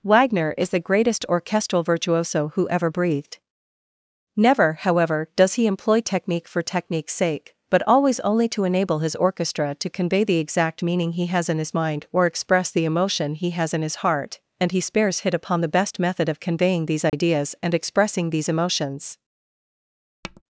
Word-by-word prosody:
Wagner 210 - +4
is 180 0 -2
the 185 - +1
greatest 205 +6 +1
orchestral 175 +1 0
virtuoso 165 -2 0
who 180 -2 +1
ever 175 -1 0
breathed. 160 -4 -2 1.0
Never, 220 - +5
however, 165 -2 0
does 190 0 +5
he 235 -2 +2
employ 215 +3 +2
technique 175 -5 -3
for 175 - -3
technique's 170 -3 -4
sake, 165 -7 -3 0.2
but 185 - +2
always 260 +2 +5
only 225 +3 +2
to 210 -3 -2
enable 185 -3 0
his 160 0 -2
orchestra 165 -5 -1
to 185 +5 -5
convey 190 +3 +1
the 190 -6 +1
exact 160 +1 -1
meaning 175 -1 -1
he 175 +1 -2
has 175 -1 -1
in 160 -2 0
his 155 0 -5
mind 155 -2 -2
or 180 0 +4
express 185 +1 +1
the 170 -2 0
emotion 160 -2 0
he 175 +2 -3
has 170 -2 -3
in 165 - -1
his 155 0 -3
heart, 160 -7 -2 0.2
and 180 -1 0
he 185 - 0
spares 200 0 0
hit 190 - -1
upon 175 +1 -1
the 165 0 -2
best 190 +2 +1
method 175 -2 0
of 155 -1 -4
conveying 175 -1 0
these 155 -1 -2
ideas 155 -1 0
and 175 0 -2
expressing 185 +1 0
these 155 -2 -2
emotions. 165 -4 -2
175 Hz, 175 wpm, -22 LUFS, 160-185 Hz, 1.0 s, Never